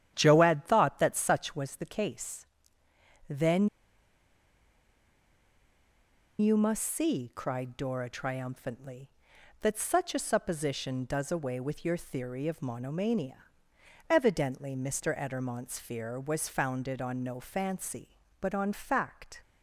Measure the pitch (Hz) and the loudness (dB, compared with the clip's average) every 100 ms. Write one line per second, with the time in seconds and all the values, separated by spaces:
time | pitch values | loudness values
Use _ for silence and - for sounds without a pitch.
0 | _ - 156 156 170 151 - 220 143 - | _ 4 8 10 8 6 4 6 6 4
1 | 156 - - 156 - 147 139 - 170 - | 0 2 0 0 0 -8 -8 -8 -8 -4
2 | 208 117 - - - _ _ _ _ _ | -4 -6 -12 -14 -18 _ _ _ _ _
3 | _ _ - 143 160 175 208 _ _ _ | _ _ -12 0 4 4 2 _ _ _
4 | _ _ _ _ _ _ _ _ _ _ | _ _ _ _ _ _ _ _ _ _
5 | _ _ _ _ _ _ _ _ _ _ | _ _ _ _ _ _ _ _ _ _
6 | _ _ _ - 214 214 214 220 - - | _ _ _ 2 4 6 4 2 -4 0
7 | 320 185 120 - - 127 127 120 135 127 | 0 0 -4 -6 -4 -4 -6 -6 -4 -4
8 | 123 - 135 131 127 127 - 120 135 127 | -6 -6 -4 -4 -6 -6 -8 -8 -14 -14
9 | 139 _ _ - - - 214 - - 349 | -18 _ _ -20 -20 -2 0 0 0 0
10 | 359 277 - 214 - 156 147 131 139 131 | 2 -4 0 0 0 -2 -2 -2 -4 -4
11 | 127 143 139 175 135 127 131 151 170 170 | -2 -2 -2 -2 -2 -4 -4 -4 -2 -2
12 | - 139 123 127 151 160 131 120 131 160 | -4 -6 -6 -4 -4 -4 -6 -6 -6 -2
13 | 214 233 135 - - _ _ _ - - | 0 0 -2 -10 -20 _ _ _ -20 -20
14 | _ 330 240 165 135 131 139 131 135 - | _ 6 6 2 -2 -2 -6 -4 -4 -2
15 | 165 143 139 127 127 120 - - - 117 | -2 -2 -4 -2 -4 -6 -8 -12 -8 -6
16 | 113 123 139 156 - - 135 127 131 127 | -6 -6 -2 -2 -2 -2 -2 -2 -4 -4
17 | 127 127 127 123 - 190 190 190 - 123 | -4 -4 -6 -8 -6 -4 -4 -4 -8 -10
18 | - _ _ _ 190 196 196 202 - 262 | -14 _ _ _ -4 0 -2 -4 -2 -2
19 | 151 - - - _ _ | -2 -10 -20 -20 _ _